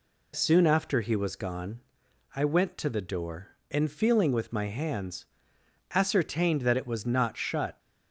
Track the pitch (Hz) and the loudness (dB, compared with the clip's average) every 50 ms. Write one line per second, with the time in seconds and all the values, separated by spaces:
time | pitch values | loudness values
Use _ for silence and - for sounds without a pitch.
0 | _ _ _ _ _ _ - - - - 160 180 180 160 151 160 - - 139 120 | _ _ _ _ _ _ -6 -4 2 4 4 6 6 6 4 2 0 0 -2 0
1 | 104 117 113 101 101 95 - _ 104 92 90 90 90 98 113 123 _ _ _ _ | 0 0 0 0 0 -4 -4 _ -6 -6 -6 -6 -6 -8 -8 -10 _ _ _ _
2 | _ _ _ _ _ _ - 139 147 147 151 175 190 - - - - 143 113 107 | _ _ _ _ _ _ -4 -2 -2 2 2 2 0 0 -4 -6 -6 -2 -2 -2
3 | 95 - 98 87 85 85 82 87 92 - _ _ _ _ - 147 151 147 - - | -4 -2 -4 -4 -4 -4 -6 -8 -12 -16 _ _ _ _ -2 -2 -2 -2 -2 0
4 | 220 233 233 220 185 147 123 117 110 - - 107 104 104 101 120 156 160 131 101 | 2 2 4 4 4 2 2 0 -2 -2 -4 -4 -4 -4 -4 -4 -4 -2 -2 -4
5 | 95 92 90 - - _ _ _ _ _ _ _ _ _ _ _ _ _ - 180 | -4 -6 -8 -12 -16 _ _ _ _ _ _ _ _ _ _ _ _ _ -2 0
6 | 196 - - 196 160 - - 156 175 175 160 143 123 123 120 127 123 123 120 110 | 0 2 2 0 0 0 -2 0 2 2 2 2 2 2 2 2 0 -2 -6 -4
7 | 104 120 120 131 123 110 - - - - - 156 131 98 - _ _ _ _ _ | -2 0 2 2 0 0 -2 -6 -6 -4 -2 -2 -4 -4 -6 _ _ _ _ _
8 | _ _ | _ _